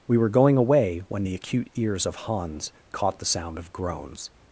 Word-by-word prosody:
We 120 - +4
were 115 -1 +3
going 135 +5 +6
away 120 -9 +4
when 100 0 -4
the 95 -1 -3
acute 120 +6 -4
ears 105 -6 -1
of - - -4
Hans 85 -9 -6 0.2
caught - - -2
the - - -12
sound 85 -1 -1
of 85 0 -14
groans. 80 -7 -8
100 Hz, 200 wpm, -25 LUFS, 85-120 Hz, 0.2 s, going